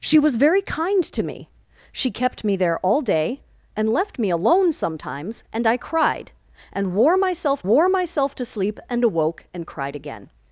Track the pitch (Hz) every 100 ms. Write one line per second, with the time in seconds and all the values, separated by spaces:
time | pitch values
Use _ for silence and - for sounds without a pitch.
0 | - 311 285 233 294 381 - - 349 403
1 | - - 160 - 156 _ _ _ - -
2 | 254 - 254 - 214 190 180 165 180 277
3 | 156 160 160 277 - _ _ - 220 247
4 | 403 - 202 170 196 370 370 302 175 160
5 | 160 139 165 - - - 220 247 - 320
6 | 240 - - _ _ - - 190 196 185
7 | 277 370 381 359 302 269 185 247 370 381
8 | 349 - 277 - 247 214 202 - - 240
9 | 233 165 156 165 - 180 165 - 139 143
10 | 143 110 101 _ _